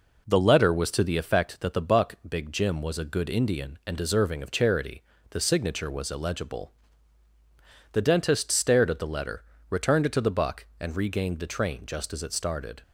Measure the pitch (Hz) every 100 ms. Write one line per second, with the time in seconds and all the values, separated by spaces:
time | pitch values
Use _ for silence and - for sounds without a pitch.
0 | _ _ - 98 95 147 98 85 85 -
1 | 92 82 - 95 85 - 92 - 82 110
2 | 101 - 80 85 76 76 101 80 78 82
3 | 78 90 80 98 120 78 69 80 - 82
4 | 82 107 98 78 69 - 120 87 67 -
5 | _ _ _ - - 170 95 73 76 67
6 | 69 71 82 87 82 60 50 _ _ _
7 | _ _ _ _ _ _ _ - _ -
8 | 107 175 165 147 - - - 123 92 76
9 | 78 73 69 - - _ _ 92 - 156
10 | 147 - 113 90 71 - - - 87 85
11 | 104 98 92 85 85 - 107 65 - 76
12 | - 76 82 - 85 78 62 55 _